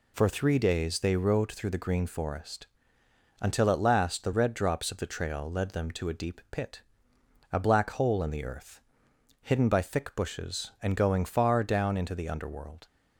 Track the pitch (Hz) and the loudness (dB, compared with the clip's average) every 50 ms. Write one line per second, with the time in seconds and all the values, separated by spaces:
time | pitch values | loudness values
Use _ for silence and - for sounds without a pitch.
0 | _ _ _ - 107 101 - - 139 143 143 135 113 95 87 82 80 82 82 - | _ _ _ 2 2 2 2 2 2 2 2 4 4 4 4 2 0 -2 -2 0
1 | - 98 95 90 92 101 104 107 107 - - - - 101 90 87 - 95 90 90 | 2 2 2 4 4 4 4 2 2 -2 -6 -6 -4 -4 -4 -4 -2 0 0 0
2 | 90 - - - 80 76 71 76 - - - - - _ _ _ _ _ _ _ | 0 -2 -4 -4 -4 -4 -6 -8 -10 -14 -16 -16 -18 _ _ _ _ _ _ _
3 | _ _ _ _ _ _ _ _ - 101 - - 110 104 95 76 101 117 120 107 | _ _ _ _ _ _ _ _ -2 -2 2 4 4 4 4 4 4 4 4 4
4 | 90 85 - - - 101 90 113 117 123 113 - 101 92 82 80 - - - - | 2 0 -4 -4 -4 -2 0 2 0 0 0 0 0 0 0 0 -4 -8 -6 -6
5 | 87 - - - 87 78 76 73 73 80 87 92 95 98 - 85 82 82 - - | -8 -8 -4 -6 -4 -4 -4 -4 -6 -4 -2 -2 -4 -2 -4 -6 -6 -6 -6 -6
6 | 92 85 82 - 87 85 - - _ _ - - 135 - - - _ _ _ _ | -6 -6 -4 -4 -6 -8 -8 -10 _ _ -8 -8 -8 -8 -12 -20 _ _ _ _
7 | _ _ _ _ _ _ _ _ _ _ - 95 92 110 110 107 104 - - - | _ _ _ _ _ _ _ _ _ _ -4 0 4 4 4 4 2 0 -2 -2
8 | 135 127 110 98 85 78 78 73 65 65 65 - - - - - _ _ _ _ | 0 0 2 0 0 -2 -4 -4 -6 -8 -10 -12 -16 -20 -20 -20 _ _ _ _
9 | _ _ _ _ _ _ _ _ _ - - 127 127 110 104 95 90 - - 143 | _ _ _ _ _ _ _ _ _ 0 2 4 4 4 4 2 2 0 -4 -4
10 | - - _ - 90 - - - 87 87 90 - - - - _ - 98 95 92 | -4 -4 _ -4 -4 -4 -6 -10 -10 -8 -8 -10 -10 -12 -14 _ -2 -2 2 2
11 | 104 98 95 92 90 - - 123 117 117 117 120 110 - 107 101 101 101 98 95 | 4 4 4 2 0 0 2 2 2 4 2 2 0 0 0 0 0 0 0 -2
12 | 90 87 92 85 82 80 78 78 76 73 76 71 69 73 78 80 - _ _ _ | -2 -4 -4 -6 -6 -6 -6 -6 -8 -8 -10 -10 -12 -14 -16 -18 -20 _ _ _
13 | _ _ _ | _ _ _